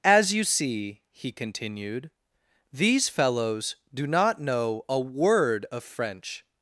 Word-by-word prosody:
"As 200 0 +7
you 215 +1 +1
see," 105 - -1
he 130 +4 -9
continued, 110 +4 -8 0.6
"these 235 - +4
fellows 115 -4 -1 0.2
do 140 +2 -5
not 185 +7 +2
know 120 -5 -2
a 135 0 0
word 130 - +2
of 120 -1 -8
French. 110 -5 -8
130 Hz, 125 wpm, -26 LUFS, 110-165 Hz, 0.6 s, As